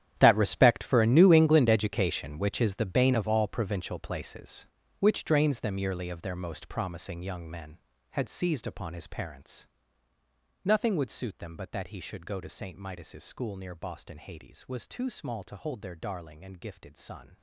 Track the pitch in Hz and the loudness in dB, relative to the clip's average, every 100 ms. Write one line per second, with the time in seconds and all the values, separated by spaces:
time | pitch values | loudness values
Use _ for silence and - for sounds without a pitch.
0 | _ _ 127 104 104 - 127 - - 123 | _ _ 8 8 2 8 6 6 2 4
1 | 110 139 190 160 160 156 113 110 107 - | 6 8 10 8 8 6 6 4 2 0
2 | 90 - 76 76 101 - 110 - 95 107 | 0 0 -6 -2 -2 2 0 0 -2 2
3 | 131 123 101 110 104 - 98 98 - 85 | 4 2 2 2 2 -2 -2 -2 -4 -8
4 | - 82 - - - - - _ _ _ | -6 -4 -4 -8 -8 -10 -10 _ _ _
5 | 202 - - 151 151 131 107 98 95 90 | 2 2 0 2 2 0 -2 -2 -2 -2
6 | 90 85 95 90 87 80 - - 95 85 | -4 -6 -6 -4 -6 -8 -8 -6 -4 -4
7 | - 85 92 90 82 82 76 80 _ _ | -6 -6 -6 -6 -8 -10 -12 -18 _ _
8 | _ - 123 - 180 143 - - 85 85 | _ -6 -4 -2 0 -2 -4 -8 -8 -8
9 | - - 85 69 - - - _ _ _ | -8 -8 -8 -10 -12 -12 -12 _ _ _
10 | _ _ _ _ _ _ 180 214 233 185 | _ _ _ _ _ _ 0 2 2 0
11 | 131 - 117 - 85 82 92 104 92 101 | -2 -4 -6 -6 -12 -10 -6 -6 -6 -8
12 | - 95 87 98 82 - 98 90 98 90 | -10 -10 -6 -8 -6 -8 -8 -8 -10 -10
13 | 82 80 - - 120 95 95 85 92 85 | -12 -10 -12 -6 -6 -6 -10 -8 -8 -8
14 | - 76 - 82 57 - - 127 - - | -12 -14 -12 -14 -14 -18 -10 -8 -8 -6
15 | 254 - 139 113 95 101 156 120 98 85 | -6 -6 -6 -6 -8 -8 -8 -8 -10 -8
16 | 107 92 80 78 95 90 110 - 76 - | -8 -8 -10 -14 -14 -12 -12 -12 -18 -14
17 | - 82 65 - | -12 -12 -16 -20